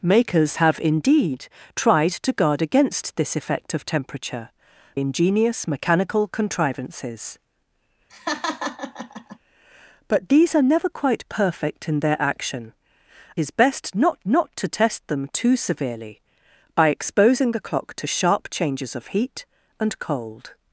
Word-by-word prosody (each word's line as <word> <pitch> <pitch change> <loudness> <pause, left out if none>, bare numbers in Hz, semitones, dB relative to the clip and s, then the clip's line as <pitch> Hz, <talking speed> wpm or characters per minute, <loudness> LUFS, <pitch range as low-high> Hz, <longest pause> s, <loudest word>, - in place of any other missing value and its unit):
Makers 180 -5 +3
have, 160 -1 +3
indeed, 155 - +2 0.3
tried 160 +3 +4
to 260 - +2
guard 150 - +1
against 265 - +1
this - - -1
effect - - -4
of - - -4
temperature, 135 -6 -5 0.4
ingenious 190 - +1
mechanical 185 +8 +1
contrivances. 135 - -4 2.7
But 185 - 0
these 320 +3 +6
are 295 - +6
never 330 +7 +3
quite 275 -8 -1
perfect 175 -6 -2
in 150 -2 0
their 155 0 +1
action, 125 -5 -3 0.7
is 150 -3 -1
best 240 -5 +2
not 320 +10 +2
not 315 - +2
to - - -3
test 225 0 0
them 140 -3 -4
too 250 +2 +3
severely 120 - -5 0.5
by 160 -1 +6
exposing 235 - +3
the 225 - -3
clock - - -5
to - - -7
sharp - - +1
changes 140 -6 -3
of 120 - -9
heat 250 - -3 0.3
and 220 -1 -1
cold. 115 -7 -7
170 Hz, 125 wpm, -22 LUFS, 140-235 Hz, 2.7 s, these